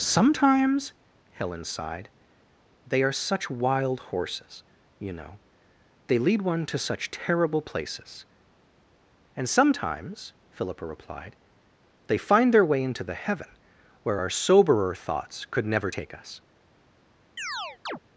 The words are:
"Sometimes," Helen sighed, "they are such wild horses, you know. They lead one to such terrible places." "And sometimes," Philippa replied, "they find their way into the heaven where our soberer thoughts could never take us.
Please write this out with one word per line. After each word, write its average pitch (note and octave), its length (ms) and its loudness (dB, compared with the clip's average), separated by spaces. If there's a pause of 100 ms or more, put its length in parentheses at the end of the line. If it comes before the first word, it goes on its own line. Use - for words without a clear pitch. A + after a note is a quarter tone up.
"Sometimes," C4+ 920 2 (360)
Helen F2 340 -6
sighed, E2 460 -8 (800)
"they C3 160 2
are C3+ 80 0
such - 400 -4
wild C3 480 0 (100)
horses, - 540 -8 (340)
you F#2+ 160 -8
know. D#2+ 280 -14 (680)
They B2 100 4
lead F#3+ 240 2
one E3 240 -2
to - 140 -4
such - 340 -6
terrible E3 480 0
places." - 640 -10 (1120)
"And C3 140 -4
sometimes," D#3 840 0 (200)
Philippa F#2 340 -8
replied, D#2+ 500 -14 (720)
"they G#2+ 80 2
find A3+ 380 4
their G#3+ 100 8
way D3 180 2
into B2+ 220 -4
the F2+ 100 -6
heaven - 360 -6 (540)
where G2+ 180 -2
our F#2 100 -2
soberer C#3 640 6
thoughts - 520 -6
could A2+ 200 -4
never G#2+ 240 0
take - 260 -8
us. - 280 -18 (1800)